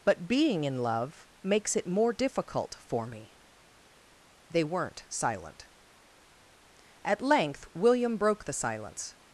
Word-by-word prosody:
But 180 -4 +3
being 250 - +3
in 135 -3 -2
love 120 +3 -3 0.2
makes 205 +3 +2
it 215 - -1
more 220 +6 +3
difficult 250 -8 -2
for 115 -1 -4
me." 110 -2 -15 1.1
They 165 0 +3
weren't 180 +4 -4
silent. - - -4 1.4
At 205 +3 +1
length 260 - +3
William 235 +4 +4
broke 210 0 +2
the 145 - -5
silence. 110 -6 -4
185 Hz, 120 wpm, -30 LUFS, -, 1.4 s, William